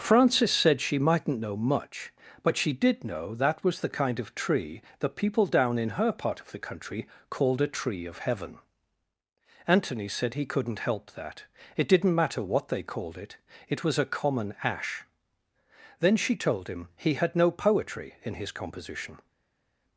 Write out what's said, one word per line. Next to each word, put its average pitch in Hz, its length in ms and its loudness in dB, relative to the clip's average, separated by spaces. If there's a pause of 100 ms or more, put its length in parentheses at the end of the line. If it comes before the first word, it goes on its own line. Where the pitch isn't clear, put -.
Frances 240 500 6
said 147 300 4
she - 160 0
mightn't 147 420 2
know 107 160 -4
much, 120 560 -2 (300)
but 165 160 0
she 147 160 0
did 247 300 2
know 90 320 -6
that 135 280 0
was 180 180 0
the - 160 -4
kind 127 220 0
of 110 140 -8
tree 95 480 -2 (160)
the 147 100 -2
people 208 380 0
down 131 320 2
in 113 120 0
her 196 220 0
part - 280 -4
of - 100 -20
the - 80 -12
country 101 500 -10 (220)
called 131 320 0
a 143 60 2
tree 92 400 -6
of 85 100 -12
Heaven. 92 400 -4 (1080)
Anthony 143 400 2
said 117 260 -2
he 147 200 -4
couldn't 123 360 -2
help 107 220 -4
that. - 320 -12 (340)
It 143 100 0
didn't 180 280 4
matter 156 260 0
what 104 280 -2
they 104 120 -4
called 87 340 -8
it. 92 220 -14 (320)
It 143 140 -4
was 156 160 0
a 139 140 -2
common 117 500 -2
ash. - 420 -4 (920)
Then 190 160 4
she 226 200 0
told 104 320 -2
him 87 280 -10
he 156 180 0
had 165 220 -2
no 170 160 6
poetry 170 720 -2
in 107 100 -6
his 95 180 -8
composition. - 680 -10 (760)